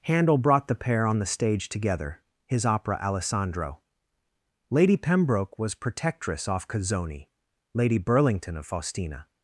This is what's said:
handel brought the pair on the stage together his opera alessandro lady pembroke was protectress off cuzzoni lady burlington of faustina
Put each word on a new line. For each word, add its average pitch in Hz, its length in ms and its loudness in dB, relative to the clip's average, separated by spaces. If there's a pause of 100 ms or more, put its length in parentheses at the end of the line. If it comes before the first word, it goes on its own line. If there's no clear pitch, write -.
handel 165 340 4
brought 139 300 4
the 120 80 0
pair 113 300 0
on 110 140 2
the 101 60 0
stage 107 440 0
together 90 520 -4 (260)
his 120 180 0
opera 107 360 0
alessandro 92 800 -4 (920)
lady 185 280 4
pembroke 143 600 0
was 110 160 -4
protectress - 720 -6
off 92 200 -4
cuzzoni 90 640 -4 (440)
lady 120 240 2
burlington 110 600 2
of 76 80 -10
faustina 82 640 -8 (160)